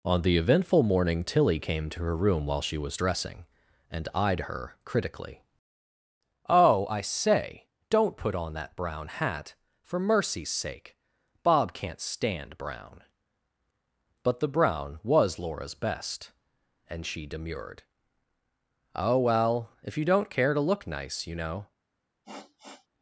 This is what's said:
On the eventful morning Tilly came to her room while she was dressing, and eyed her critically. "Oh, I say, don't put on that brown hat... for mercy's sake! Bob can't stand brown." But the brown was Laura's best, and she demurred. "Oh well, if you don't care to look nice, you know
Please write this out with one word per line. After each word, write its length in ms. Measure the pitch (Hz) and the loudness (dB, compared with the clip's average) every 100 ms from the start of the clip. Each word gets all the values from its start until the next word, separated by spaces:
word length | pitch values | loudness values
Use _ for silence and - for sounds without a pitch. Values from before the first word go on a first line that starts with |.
On 200 | 95 90 | 2 2
the 140 | 87 85 | 4 4
eventful 440 | 85 160 185 170 | 4 2 6 4
morning 420 | 110 92 85 82 | 6 4 4 0
Tilly 360 | 87 151 135 80 | 0 2 4 2
came 280 | - 78 78 | 0 -2 -2
to 100 | 82 | -4
her 160 | 85 82 | -4 2
room 300 | 101 85 71 | 2 2 0
while 140 | 73 | -2
she 160 | - 78 | -2 -4
was 200 | 71 - | -4 -2
dressing, 500 | 92 87 - - - _ _ _ _ | -2 -2 -6 -10 -20 _ _ _ _
and 160 | 85 80 | -8 -4
eyed 280 | - 101 90 | 0 0 0
her 340 | - - 60 - - | -4 -8 -10 -14 -2
critically. 580 | 120 92 - 80 - _ _ _ _ _ _ _ _ _ _ - | -2 -2 -8 -14 -14 _ _ _ _ _ _ _ _ _ _ 4
"Oh, 400 | 180 170 101 101 | 6 8 6 0
I 120 | 107 | -4
say, 680 | 101 - 214 175 50 - _ _ _ | -4 -2 2 2 0 -12 _ _ _
don't 260 | 220 214 - | 2 2 0
put 180 | 110 | -2
on 200 | 90 82 | -2 -4
that 240 | 80 71 - | -6 -8 -6
brown 320 | 87 78 76 | -6 -6 -10
hat... 460 | - 147 76 - - _ _ | -4 -4 -4 -10 -20 _ _
for 180 | _ 180 | _ -4
mercy's 500 | 190 220 - - 73 | 2 2 0 -6 -4
sake! 460 | - - 64 - _ _ _ _ _ | -4 -6 -10 -18 _ _ _ _ _
Bob 300 | 170 156 - | 4 4 2
can't 260 | - 90 - | -4 -10 -8
stand 580 | - - 117 85 69 - | -8 -4 -4 -4 -10 -10
brown." 440 | 73 58 50 - _ _ _ _ _ _ _ _ _ _ _ _ | -10 -10 -14 -20 _ _ _ _ _ _ _ _ _ _ _ _
But 160 | 123 120 | -2 0
the 100 | 147 | -2
brown 520 | 151 147 76 71 80 | 2 2 2 -6 -8
was 360 | 107 156 101 82 | 2 4 4 0
Laura's 360 | 85 76 71 | -6 -6 -8
best, 580 | - 110 - - - - _ _ _ _ _ _ | -4 -4 -4 -8 -10 -12 _ _ _ _ _ _
and 160 | 85 82 | -8 -8
she 200 | 85 73 | -10 -8
demurred. 580 | 78 80 73 50 50 _ _ _ _ _ _ _ _ _ _ _ | -8 -8 -8 -10 -16 _ _ _ _ _ _ _ _ _ _ _
"Oh 240 | - 98 131 | -2 2 2
well, 520 | 120 113 113 120 113 _ | 4 4 4 0 -4 _
if 140 | - 147 | -8 -4
you 80 | |
don't 240 | 156 196 208 | 2 2 2
care 240 | - 131 | 0 2
to 80 | 147 | 2
look 260 | 147 202 - | 0 -2 -4
nice, 400 | 71 69 - - | -8 -6 -8 -8
you 80 | |
know 340 | 82 80 90 104 _ _ _ _ _ - - - _ - 740 _ _ | -6 -4 -6 -10 _ _ _ _ _ -18 -18 -18 _ -20 -20 _ _